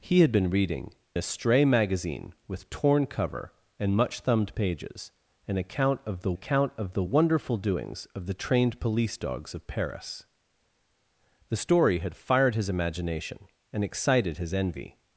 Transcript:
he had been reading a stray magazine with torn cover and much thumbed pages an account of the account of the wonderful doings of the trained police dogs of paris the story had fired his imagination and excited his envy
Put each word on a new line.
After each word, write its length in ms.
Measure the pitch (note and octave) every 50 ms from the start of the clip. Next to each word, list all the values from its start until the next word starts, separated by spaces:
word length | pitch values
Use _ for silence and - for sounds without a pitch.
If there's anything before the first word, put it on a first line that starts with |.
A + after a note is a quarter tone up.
| -
he 180 | - F3 F3+
had 100 | E3+ C3
been 180 | A2 G#2 F#2 F2+
reading 460 | F2+ G2 G2 E2+ E2 C2 - - - _ _ _ _
a 80 | F2
stray 420 | E2+ - - - - A#2 A#2 C3+ D3
magazine 680 | C#3 B2+ A#2 G#2+ F#2+ F#2+ F2 F2+ F2 C#2+ G#1+ G1+ F2 - _ _
with 240 | - G2 - - _
torn 340 | - - - C#3+ C#3+ D3 C#3+
cover 480 | C3+ - - F#2 D2+ C#2+ A1+ - - _ _ _ _ _ _
and 160 | G#2 G2 G2
much 260 | G#2 A#2+ - - -
thumbed 340 | - - A#2+ A2 G#2 G2 -
pages 560 | - G#2+ F#2 E2+ D#2 - - - - - - _ _ _ _ _ _ _
an 120 | - G2 F#2+
account 420 | F2+ - - - C3+ C3+ C#3 - _
of 140 | A2+ G2 F2+
the 120 | - G2
account 420 | F2+ - - - C#3+ C#3 C#3 B2+ _ -
of 140 | G#2 F#2
the 120 | - G2+ F#2
wonderful 540 | F2+ A2 D3+ E3 D#3+ D#3+ D3+ - - B2
doings 500 | G2+ F#2+ G#2 F#2 D2 A1 G1+ - - - _ _
of 100 | G2+ F2+
the 80 | F2+ F#2+
trained 460 | - - - C3 B2 B2 B2 A2+ -
police 380 | - A#2 A2 A#2 A#2 G#2+ -
dogs 360 | - - C2+ B1+ B1 D#2 - -
of 140 | D#2+ _
paris 580 | - - - F2+ C#2+ G#1 - - - - - - _ _ _ _ _ _ _ _ _ _ _ _ _ _ _ _ _ _ _ _ _ _ _ _ _
the 80 | A#2
story 440 | - - - E3+ F3 D#3+ A2+ F2+ E2
had 160 | E2 F2+ D#2+
fired 400 | - - - C3 C3 C3+ B2+ G#2+
his 140 | A2+ G2+ F#2+
imagination 760 | F#2 F2+ E2+ E2+ D#2+ E2+ E2+ E2+ E2 D#2+ - - - - - _ _ _ _ _
and 100 | - G#2+
excited 540 | G#2 F#2+ - - - C#3+ C3 B2+ G#2 F2+ D2+
his 160 | E2 F2+ D#2+
envy 460 | F2+ F#2+ F#2+ F#2 D#2+ C2+ G#1 G1+ _ _ _ _ _